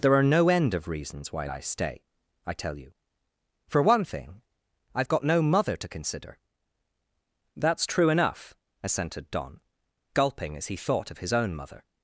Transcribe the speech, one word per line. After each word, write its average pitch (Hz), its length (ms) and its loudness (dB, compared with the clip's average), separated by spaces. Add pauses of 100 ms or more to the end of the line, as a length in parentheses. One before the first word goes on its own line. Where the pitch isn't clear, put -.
There 135 140 6
are 135 80 6
no 165 260 6
end 170 240 4
of 82 140 -2
reasons 71 440 -8
why 76 160 -4
I 67 120 -6
stay, - 420 -6 (420)
I 87 100 -6
tell 78 220 -6
you. 65 180 -16 (720)
For 147 160 2
one 214 200 4
thing, 76 380 -10 (540)
I've 127 120 0
got - 160 2
no 165 200 4
mother 156 340 2
to - 100 -10
consider." - 520 -10 (1160)
"That's 156 280 0
true 170 240 2
enough," 156 460 0 (260)
assented 87 520 -6
Don, 67 300 -6 (520)
gulping 131 420 0
as 73 120 -10
he 101 100 -6
thought - 360 -4
of - 80 -16
his 90 140 -4
own 113 220 0
mother. - 300 -12 (180)